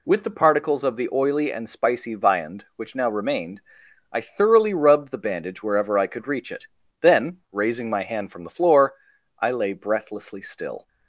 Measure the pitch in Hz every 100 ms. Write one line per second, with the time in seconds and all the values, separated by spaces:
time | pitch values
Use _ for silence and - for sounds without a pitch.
0 | - 208 214 - 160 147 151 143 131 113
1 | 123 131 139 147 147 - 113 - 120 123
2 | 117 107 104 92 78 101 - - 110 131
3 | 123 104 110 131 85 104 _ - - _
4 | _ 117 - - 208 226 214 180 147 147
5 | 143 117 104 90 90 92 107 101 104 101
6 | 95 120 120 135 - - - _ _ _
7 | 165 139 143 180 _ 101 107 120 113 104
8 | 95 110 98 87 85 - 175 147 135 -
9 | _ _ _ _ 117 127 101 92 101 107
10 | - 104 - 98 - - 76 52 _ _